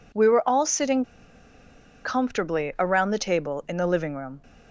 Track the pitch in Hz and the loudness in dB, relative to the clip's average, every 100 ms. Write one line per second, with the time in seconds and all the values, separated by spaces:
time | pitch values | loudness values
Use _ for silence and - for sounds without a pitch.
0 | - 208 220 233 - 254 302 - 277 262 | -10 2 4 4 4 2 2 0 0 0
1 | 247 - - - - - - - - - | -2 -10 -20 -20 -20 -20 -20 -20 -20 -14
2 | - 254 254 - 170 160 147 - 185 190 | -4 -2 -2 -2 -2 -2 -4 -2 0 2
3 | 196 214 202 175 147 139 - 175 175 175 | 2 -2 0 -2 -2 -8 -6 -2 0 0
4 | 160 139 135 139 - - - | -2 -8 -10 -14 -20 -20 -20